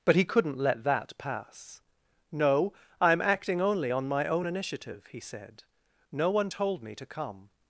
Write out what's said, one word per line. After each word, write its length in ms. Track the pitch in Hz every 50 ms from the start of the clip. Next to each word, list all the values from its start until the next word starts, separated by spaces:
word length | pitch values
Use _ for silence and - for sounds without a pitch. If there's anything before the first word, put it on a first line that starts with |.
| _
But 100 | - 160
he 100 | 175 190
couldn't 320 | - - 240 185 151 135
let 260 | 131 135 135 127 113 113
that 320 | 143 139 117 - - - -
pass. 640 | - 147 123 107 104 - - - - - - - _ _ _ _ _ _ _ _ _ _
"No, 420 | 165 151 151 143 139 143 175 202 - - - _ _ _
I'm 220 | 185 170 165 170
acting 400 | - 202 202 190 - - 185 175
only 320 | 185 202 208 190 143 120
on 160 | 123 131 131
my 220 | 139 139 139 147 -
own 180 | 160 175 180
initiative," 640 | 175 175 190 196 - - 123 - 107 95 101 _
he 120 | - - 117
said. 440 | - - - 107 101 - 107 - _ _ _ _ _ _ _ _ _ _
"No 180 | - 139 156 180
one 220 | 202 214 202 196
told 340 | - - 202 196 190 147 113
me 120 | 110 104
to 100 | - 135
come." 440 | - - 156 151 120 98 98 98 104 _ _ _